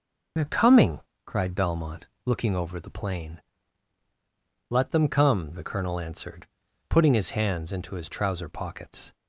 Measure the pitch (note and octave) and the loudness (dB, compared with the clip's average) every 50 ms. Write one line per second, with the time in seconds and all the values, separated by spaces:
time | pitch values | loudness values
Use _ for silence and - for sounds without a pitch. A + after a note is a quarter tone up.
0 | _ _ _ _ _ _ _ D#3+ D3 - - - - A#3+ C4 B3 C#3 F2 D2+ C#2+ | _ _ _ _ _ _ _ -4 -4 -2 0 2 6 8 8 8 8 6 2 -6
1 | _ _ _ _ _ - - G#2+ F#2+ F2+ F2+ G2 F#2+ F2 E2+ E2 D#2+ D#2 D#2+ E2+ | _ _ _ _ _ -4 -2 -2 -2 -2 0 0 0 0 0 -4 -4 -6 -8 -10
2 | - _ _ _ _ B2 A#2+ - - A2 F#2+ F2+ F2 E2 F2+ F2 E2 G2 - - | -14 _ _ _ _ -2 -2 0 0 0 0 0 -2 -4 -6 -10 -10 -8 -10 -6
3 | - G2 F#2 F2 E2 D#2+ E2 E2 _ _ _ _ _ _ _ _ _ _ _ _ | -4 -4 -4 -4 -6 -10 -12 -14 _ _ _ _ _ _ _ _ _ _ _ _
4 | _ _ _ _ _ _ _ _ _ _ _ _ _ _ A#2+ B2+ C3 - - D#3 | _ _ _ _ _ _ _ _ _ _ _ _ _ _ 0 0 0 2 2 2
5 | D#3 D3 - C#3 D3 C#3+ A#2+ F#2 E2 D2+ D#2+ F2 D#2+ - - G2+ F#2 F2+ F2 F2 | 2 2 4 4 4 4 4 2 -2 -6 -8 -10 -10 -6 -4 -4 -2 -2 -4 -4
6 | E2 D#2+ D#2+ - - - - F2 - _ _ _ _ _ _ _ _ _ - E3 | -4 -6 -6 -8 -8 -10 -12 -14 -20 _ _ _ _ _ _ _ _ _ 4 4
7 | D#3 D3+ B2+ A2 F#2+ - - G#2 A2 G#2 F#2 E2 E2 E2 G2 F#2 F2 - G2 F2+ | 6 6 4 4 2 0 0 0 0 0 0 -2 -4 -4 -6 -6 -6 -6 -8 -8
8 | E2 - - - G#2 G2 F#2 F2 F2 - - - F#2+ - - - - - - - | -8 -8 -6 -2 -2 -2 -2 -4 -6 -8 -8 -8 -8 -8 -8 -12 -16 -12 -12 -12
9 | - - _ _ _ | -12 -12 _ _ _